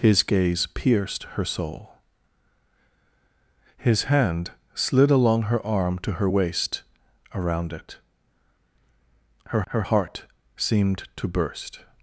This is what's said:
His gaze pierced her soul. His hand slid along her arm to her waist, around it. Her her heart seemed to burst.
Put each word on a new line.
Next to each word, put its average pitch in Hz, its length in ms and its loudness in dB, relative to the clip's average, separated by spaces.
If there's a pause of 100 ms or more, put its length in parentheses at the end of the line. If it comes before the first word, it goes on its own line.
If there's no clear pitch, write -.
His 107 220 4
gaze 92 420 0
pierced - 720 -2
her 95 80 -2
soul. 85 460 -8 (1900)
His 117 280 0
hand 92 440 0 (240)
slid 139 380 4
along 117 320 4
her 110 200 -2
arm 92 360 0
to 98 140 -4
her 95 140 0
waist, 92 580 -2 (520)
around 85 380 -2
it. - 240 -16 (1500)
Her 107 200 0
her 110 160 -2
heart 101 420 -2 (320)
seemed 98 480 0 (100)
to - 140 -6
burst. - 560 -4 (180)